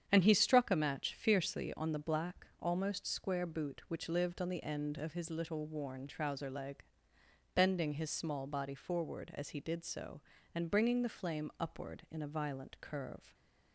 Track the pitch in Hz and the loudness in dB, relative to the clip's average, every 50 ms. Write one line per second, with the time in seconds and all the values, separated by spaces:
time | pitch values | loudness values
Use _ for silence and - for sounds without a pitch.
0 | _ - - 196 165 214 208 - - - - 247 240 - 196 156 156 147 139 139 | _ 8 6 8 10 10 8 6 6 8 8 6 8 6 2 2 2 0 0 -2
1 | - - - - - 226 214 185 170 - - - - - - - 160 160 156 147 | -4 -6 -8 0 2 4 4 4 4 0 -4 -4 -4 -4 -4 -2 -2 -2 -2 -2
2 | 147 - 156 156 170 180 - - - - - _ - 175 175 185 190 202 196 - | 0 0 0 0 0 -4 -8 -12 -20 -20 -18 _ -2 0 0 2 0 -2 -2 -4
3 | - - - - - 196 185 175 180 165 156 160 151 143 - - - _ 170 160 | -6 -6 -6 -4 -2 -2 0 0 -2 -2 -2 -2 -2 -2 -4 -8 -6 _ -4 -4
4 | - - 165 175 180 175 175 - 180 180 185 - - 147 151 147 147 147 147 - | -2 0 2 2 2 0 0 -2 -2 -2 -2 -2 -2 -2 -2 0 -2 -2 -2 -2
5 | - 160 - 175 165 160 160 160 165 - 165 156 151 156 156 151 143 131 131 131 | -4 -4 -4 -4 -6 -4 -4 -4 -4 -4 -4 -6 -4 -4 -4 -4 -4 -4 -6 -8
6 | 131 143 - - 156 147 143 135 143 135 131 139 135 139 143 - - _ _ _ | -10 -10 -4 -2 -2 -2 -2 -2 -4 -6 -4 -4 -6 -6 -8 -10 -16 _ _ _
7 | _ _ _ _ - - - _ _ _ _ 190 185 190 190 175 160 147 147 143 | _ _ _ _ -20 -20 -20 _ _ _ _ 4 4 4 4 2 0 0 0 -2
8 | 160 151 - - - 160 147 139 135 143 147 139 139 143 139 - - - 175 175 | -2 -4 -4 -4 -2 -2 -2 -2 -2 -2 -2 -2 -2 -2 -6 -10 -4 -2 0 0
9 | 160 147 135 - - - - - 151 - - 143 - 160 165 170 - - - - | 0 -2 -4 -6 -8 -6 -6 -6 -6 -4 -6 -6 -2 -2 -4 -4 -4 -8 -6 -6
10 | - - - 151 _ - - - - _ - 170 170 165 202 208 226 240 247 247 | -6 -8 -10 -14 _ -20 -20 -20 -20 _ -4 -4 -2 2 2 4 4 4 2 2
11 | 240 233 - - - 170 160 151 151 - - - 165 - - - 160 - 160 - | 0 -2 -4 -4 -4 -2 -2 -2 -4 -6 -4 -4 -4 -4 -4 -8 -8 -8 -8 -10
12 | - _ - 156 151 143 147 156 147 147 139 135 135 - - - - - - 143 | -12 _ -6 -6 -6 -4 -4 -2 -2 -2 -4 -6 -8 -12 -14 -16 -12 -8 -6 -6
13 | 131 139 - - - - - _ _ _ _ _ _ _ | -6 -6 -10 -12 -14 -20 -20 _ _ _ _ _ _ _